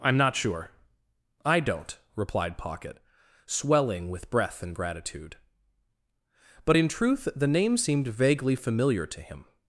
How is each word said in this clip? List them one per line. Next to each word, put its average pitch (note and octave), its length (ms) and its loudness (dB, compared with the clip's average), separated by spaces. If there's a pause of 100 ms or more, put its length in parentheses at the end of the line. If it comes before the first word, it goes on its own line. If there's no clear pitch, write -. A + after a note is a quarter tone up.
"I'm C3 160 4
not C3+ 180 4
sure E2+ 360 -4 (720)
I E3 140 4
don't," G#2 380 -4 (180)
replied F2+ 420 -2
Pocket, - 420 -10 (460)
swelling B2 640 0
with F2+ 200 -8
breath A2+ 340 -2
and F2 120 -8
gratitude; E2 640 -8 (1300)
but D#3+ 120 6
in D#3+ 120 4
truth B3+ 480 0
the C#3 120 2
name G3+ 300 2
seemed C#3+ 300 0
vaguely C3 480 2
familiar A2+ 500 0
to - 160 -14
him. - 240 -16 (240)